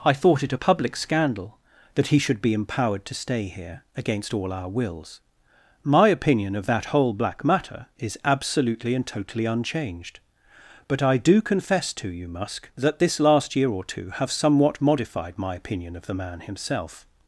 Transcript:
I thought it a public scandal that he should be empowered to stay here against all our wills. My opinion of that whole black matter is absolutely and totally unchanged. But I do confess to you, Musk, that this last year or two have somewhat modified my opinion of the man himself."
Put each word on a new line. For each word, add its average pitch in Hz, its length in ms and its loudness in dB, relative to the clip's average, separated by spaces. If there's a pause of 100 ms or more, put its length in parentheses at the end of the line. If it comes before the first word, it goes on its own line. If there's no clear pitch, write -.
I 147 100 4
thought 156 280 4
it 139 120 -4
a 127 40 -4
public 160 400 0
scandal 123 640 -2 (360)
that 143 140 2
he 147 100 6
should 123 220 0
be 113 120 2
empowered 107 540 -2
to - 80 -10
stay 113 320 -4
here 90 360 -12 (140)
against 110 360 -4
all 95 200 -2
our 92 160 -8
wills. 95 520 -6 (640)
My 156 260 6
opinion 113 460 2
of 104 120 -4
that 113 200 -2
whole 131 260 2
black 104 320 -4
matter 165 420 -2 (120)
is 110 260 -8
absolutely 127 720 0
and 127 100 0
totally 113 400 -6
unchanged. 113 760 -6 (680)
But 143 160 0
I 135 140 4
do 175 240 6
confess 190 540 0
to - 140 -8
you, 87 200 -8
Musk, 87 480 -10
that 139 220 0
this 175 200 2
last 151 380 4
year 135 140 2
or 95 140 -6
two 92 300 -10
have - 160 -4
somewhat 147 500 4
modified 123 560 0
my 92 200 -6
opinion 87 400 -8
of 85 100 -14
the 101 80 -6
man 90 260 -8
himself." 101 640 -8 (240)